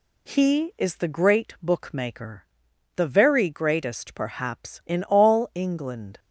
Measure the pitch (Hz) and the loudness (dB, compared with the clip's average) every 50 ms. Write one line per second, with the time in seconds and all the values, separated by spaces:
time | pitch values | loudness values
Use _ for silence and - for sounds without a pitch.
0 | _ _ _ _ _ - - 285 277 277 285 294 320 339 _ - 190 180 - _ | _ _ _ _ _ -4 0 2 2 4 2 0 -2 -4 _ -6 -6 -6 -4 _
1 | - 160 143 - 180 202 208 220 226 - - _ - 170 175 - - - - 139 | -6 -6 -2 2 4 4 4 2 0 -6 -18 _ -2 -2 -2 -2 -2 -10 -6 -6
2 | 123 120 - - 113 110 110 101 _ _ _ _ _ _ _ _ _ _ _ - | -6 -6 -8 -10 -14 -14 -14 -16 _ _ _ _ _ _ _ _ _ _ _ -4
3 | 175 143 127 190 233 294 285 262 202 165 143 - 160 151 151 165 151 123 117 - | -2 2 4 6 6 6 4 2 0 -2 -4 -2 -2 0 0 0 -2 -6 -8 -8
4 | - - - - 107 113 - - 127 123 - _ - - - - _ - 170 180 | -14 -16 -8 -8 -8 -6 -6 -8 -8 -8 -8 _ -14 -20 -20 -20 _ -4 -4 -4
5 | 190 - 202 202 208 220 220 226 240 - _ 175 185 185 175 160 143 127 123 117 | -2 2 4 6 6 6 4 2 -2 -4 _ -6 -4 -4 -4 -6 -6 -8 -8 -8
6 | 107 98 101 - _ _ | -10 -14 -16 -18 _ _